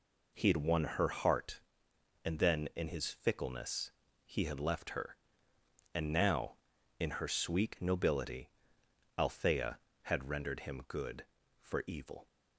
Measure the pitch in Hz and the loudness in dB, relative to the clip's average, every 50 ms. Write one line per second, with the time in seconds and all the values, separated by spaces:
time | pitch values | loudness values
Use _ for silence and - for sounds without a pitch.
0 | _ _ _ _ _ _ _ - - 104 90 76 73 78 82 82 78 - - - | _ _ _ _ _ _ _ 2 4 4 4 4 2 2 4 4 2 0 2 2
1 | 85 78 - - - 87 76 62 - - - - _ _ _ _ _ _ _ _ | 2 2 2 2 2 4 2 2 0 -8 -14 -14 _ _ _ _ _ _ _ _
2 | _ _ _ _ _ - 82 76 98 87 80 76 76 - - - 82 78 - - | _ _ _ _ _ -4 2 4 4 4 4 4 0 -4 -4 -4 -4 -4 -4 -4
3 | - - - - - - - - 71 65 62 60 57 - - - - - _ _ | -4 -6 -8 0 0 0 0 0 -4 -4 -4 -6 -6 -6 -6 -6 -8 -8 _ _
4 | _ _ _ _ _ - - 107 87 76 76 67 73 80 85 - - - - - | _ _ _ _ _ -6 -2 0 0 0 -2 -2 0 0 0 -2 -4 -8 -6 -6
5 | - - - _ _ _ _ _ _ _ _ _ _ _ _ _ _ _ _ 82 | -6 -8 -12 _ _ _ _ _ _ _ _ _ _ _ _ _ _ _ _ -2
6 | 78 76 78 82 98 101 82 65 55 - - _ _ _ _ _ _ _ _ _ | 0 2 2 4 4 4 4 2 -2 -4 -10 _ _ _ _ _ _ _ _ _
7 | 82 78 - - 82 82 - - - - 85 92 - - - - 90 90 92 90 | -2 -2 -2 -4 -4 -2 -2 -2 -2 2 2 2 2 0 -2 -4 0 0 2 4
8 | 92 82 73 69 62 58 62 64 - - _ _ _ _ _ _ _ _ _ _ | 4 2 2 2 -2 -4 -6 -10 -10 -14 _ _ _ _ _ _ _ _ _ _
9 | _ _ _ - 80 - - - - 90 78 67 60 57 57 - _ _ _ _ | _ _ _ 0 0 0 0 0 2 2 2 2 0 -4 -6 -10 _ _ _ _
10 | _ - 87 73 67 67 73 71 69 69 69 67 - 73 69 65 67 _ - 78 | _ -2 -2 0 0 -2 -4 -2 -2 -4 -6 -4 -6 -6 -8 -8 -8 _ -6 -4
11 | 67 60 - - - _ _ _ _ _ _ _ _ - - 76 - - 82 73 | -4 -4 -6 -10 -14 _ _ _ _ _ _ _ _ -4 -4 -2 -2 -2 -6 -6
12 | 67 - - - - _ _ _ _ _ _ | -8 -10 -12 -12 -14 _ _ _ _ _ _